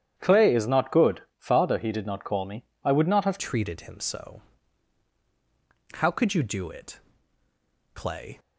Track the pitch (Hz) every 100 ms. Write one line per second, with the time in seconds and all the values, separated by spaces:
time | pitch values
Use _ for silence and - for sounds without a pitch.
0 | _ _ - 202 208 120 110 113 110 -
1 | 135 - - _ - 127 170 101 110 107
2 | 104 98 - 101 95 107 _ _ 139 139
3 | 160 202 196 180 - 117 98 82 - 90
4 | - - - - _ _ _ _ _ _
5 | _ _ _ _ _ _ _ _ _ -
6 | 165 - 214 175 117 101 87 - - -
7 | _ _ _ _ _ _ _ _ _ -
8 | - 82 - - _